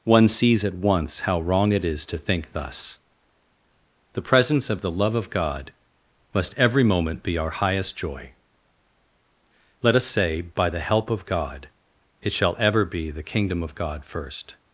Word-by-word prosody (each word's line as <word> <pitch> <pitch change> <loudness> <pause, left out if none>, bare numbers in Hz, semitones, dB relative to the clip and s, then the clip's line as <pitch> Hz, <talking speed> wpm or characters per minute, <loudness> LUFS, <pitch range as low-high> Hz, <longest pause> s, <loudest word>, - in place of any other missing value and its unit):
One 115 -1 +8
sees 115 -1 +4
at 100 - -2
once 90 -5 0
how 90 -3 0
wrong 95 +5 +2
it 100 -3 +1
is 80 -2 -3
to 85 - -4
think 85 -2 -3
thus. - - -5 1.1
The - - -4
presence 130 +1 +4
of 105 -5 -2
the 95 - -3
love 100 +6 0
of 115 -5 -2
God 70 -4 -4 0.6
must - - 0
every 125 +3 +5
moment 85 -7 +1
be 90 -3 -2
our 80 0 -3
highest 95 +1 -1
joy. - - -8 1.5
Let 115 0 +5
us 125 0 +5
say: 85 -10 +1
"By 85 +1 -1
the 85 0 -5
help 110 +7 0
of 110 -5 -3
God, - - -5 0.5
it - - -2
shall 85 - +2
ever 105 -1 +4
be 80 -4 -6
the 80 +1 -10
Kingdom 90 +1 -2
of 80 -1 -9
God 75 -3 -6
first." - - -10
95 Hz, 170 wpm, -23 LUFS, 85-110 Hz, 1.5 s, One